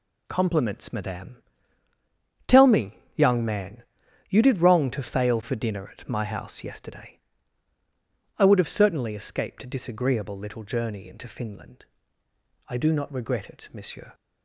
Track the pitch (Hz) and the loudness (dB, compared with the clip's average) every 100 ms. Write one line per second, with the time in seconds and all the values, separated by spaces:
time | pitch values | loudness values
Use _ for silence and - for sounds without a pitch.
0 | _ _ _ - 185 165 113 95 - 113 | _ _ _ -2 2 2 0 -4 -6 -6
1 | 95 90 95 123 _ _ _ _ _ _ | -6 -8 -12 -18 _ _ _ _ _ _
2 | _ _ _ _ - 254 269 190 98 - | _ _ _ _ 6 8 8 6 0 -12
3 | _ - 139 120 113 104 92 120 _ _ | _ 2 2 4 0 -4 -6 -14 _ _
4 | _ _ _ 196 240 190 175 175 135 - | _ _ _ 4 4 4 4 4 2 -4
5 | 123 135 127 117 - 117 117 101 98 - | -4 0 2 0 -2 -4 -2 -4 -10 -16
6 | - 110 104 104 90 - - - - - | -6 -4 -4 -6 -6 -8 -8 -10 -12 -14
7 | - _ _ _ _ _ _ _ _ _ | -18 _ _ _ _ _ _ _ _ _
8 | _ _ _ - 196 190 165 - 208 165 | _ _ _ 2 6 6 2 4 2 2
9 | 117 107 - - 113 - 123 131 - 110 | -4 -4 -6 -4 -6 -8 -8 -6 -6 -2
10 | 127 120 98 98 101 117 104 120 117 104 | 0 0 -2 -8 -8 -10 -6 -4 -4 -6
11 | 90 98 117 - 117 101 - - - _ | -12 -14 -16 -10 -10 -10 -16 -20 -20 _
12 | _ _ _ _ _ _ - 127 151 151 | _ _ _ _ _ _ -8 0 0 0
13 | 143 135 113 120 - - - 113 - - | -2 -6 -4 -4 -4 -18 -16 -12 -10 -12
14 | 107 - _ _ | -16 -20 _ _